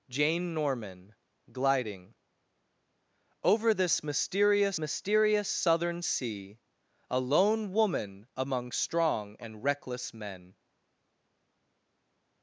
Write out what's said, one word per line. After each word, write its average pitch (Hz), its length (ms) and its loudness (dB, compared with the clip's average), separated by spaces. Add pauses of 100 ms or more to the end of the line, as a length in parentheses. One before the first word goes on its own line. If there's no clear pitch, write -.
Jane 160 440 0
Norman, 110 600 -4 (360)
gliding 117 600 0 (1300)
over 214 300 4
this 180 300 0
mysterious 202 760 2
mysterious 208 720 0
southern 170 540 0
sea, 104 580 -4 (500)
a 127 100 0
lone 196 520 2
woman 127 640 0
among 131 360 -2
strong 117 680 0
and 110 240 -10
reckless 131 500 -2
men! 98 420 -10 (1900)